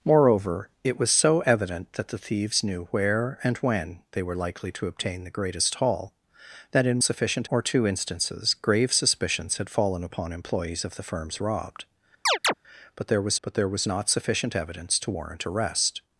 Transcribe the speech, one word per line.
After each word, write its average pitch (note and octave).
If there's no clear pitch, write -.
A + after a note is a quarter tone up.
Moreover, G#2+
it B2+
was A#2+
so D#3+
evident F#2
that -
the A2
thieves G#2
knew F2+
where A2
and B2
when F2
they F#2+
were F2+
likely F2+
to -
obtain F2+
the F2+
greatest F#2
haul A#2
that C3
in B2
sufficient -
or A#2+
two A#2+
instances -
grave A2+
suspicions -
had G2
fallen F#2+
upon E2+
employees E2+
of F#2
the -
firms D#2+
robbed, G2
but -
there G#2
was G2+
but -
there G2+
was G2+
not G2+
sufficient -
evidence F2
to -
warrant D#2+
arrest. -